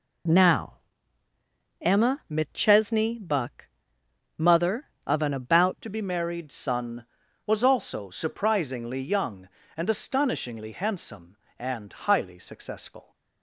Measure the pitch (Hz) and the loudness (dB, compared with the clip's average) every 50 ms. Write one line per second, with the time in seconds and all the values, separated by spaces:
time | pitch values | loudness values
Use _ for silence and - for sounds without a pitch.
0 | _ _ _ _ _ 165 165 185 185 180 151 101 73 - - _ _ _ _ _ | _ _ _ _ _ 2 4 6 6 6 4 2 -2 -8 -16 _ _ _ _ _
1 | _ _ _ _ _ _ _ _ _ _ _ _ _ _ _ _ 302 175 196 208 | _ _ _ _ _ _ _ _ _ _ _ _ _ _ _ _ 0 2 4 4
2 | 226 247 269 302 _ _ 156 156 156 _ _ - - 220 208 214 214 - 226 214 | 4 2 0 -2 _ _ -2 -2 -2 _ _ -2 4 6 6 6 6 2 0 0
3 | 220 226 233 233 196 160 151 135 120 123 _ - - _ _ _ _ _ _ _ | 0 -2 -4 -8 -4 0 0 0 0 -2 _ -18 -20 _ _ _ _ _ _ _
4 | _ _ _ _ _ _ _ - 160 175 170 165 175 175 208 262 - _ _ _ | _ _ _ _ _ _ _ 2 4 4 4 4 4 0 -2 -4 -8 _ _ _
5 | _ - 147 147 156 143 143 135 123 - 165 170 180 185 - _ - 220 185 220 | _ -2 0 2 2 0 -2 -4 0 4 4 4 4 4 0 _ -10 -6 -6 -4
6 | 208 190 180 175 170 170 170 170 160 139 - - - 143 123 123 123 120 117 120 | -4 -2 -2 -2 -2 -4 -4 -8 -8 -6 -4 -4 0 0 0 -2 -2 -6 -8 -10
7 | 113 _ _ _ _ _ _ _ _ - 214 202 220 262 269 220 - - - 110 | -14 _ _ _ _ _ _ _ _ 0 2 4 4 4 4 2 0 -4 -6 -6
8 | 101 92 - - - 151 - - 196 220 220 202 160 123 131 120 117 120 127 135 | -8 -6 -4 -4 -4 -4 -4 -2 0 0 0 0 -2 -2 -4 -6 -6 -6 -6 -6
9 | 131 147 196 202 170 123 101 92 92 - _ _ _ _ _ - 175 185 214 - | -4 -2 -2 -2 -2 -4 -8 -12 -18 -20 _ _ _ _ _ -4 -2 0 0 0
10 | - - - 269 294 254 170 - - 127 113 113 107 110 104 - 180 220 208 175 | 0 0 0 0 0 0 0 -2 -4 -6 -6 -8 -10 -10 -8 -4 -4 -2 -2 0
11 | - - 113 92 85 87 98 _ _ _ _ _ 120 131 127 113 104 101 - - | -2 -2 -4 -6 -14 -20 -20 _ _ _ _ _ -4 -4 -4 -4 -8 -12 -14 -8
12 | - - 202 165 104 90 90 90 - - 117 - - - 107 95 - - _ 90 | 0 0 0 0 0 -6 -8 -8 -8 -8 -6 -6 -8 -6 -6 -6 -6 -8 _ -14
13 | 87 _ _ _ _ _ _ _ | -20 _ _ _ _ _ _ _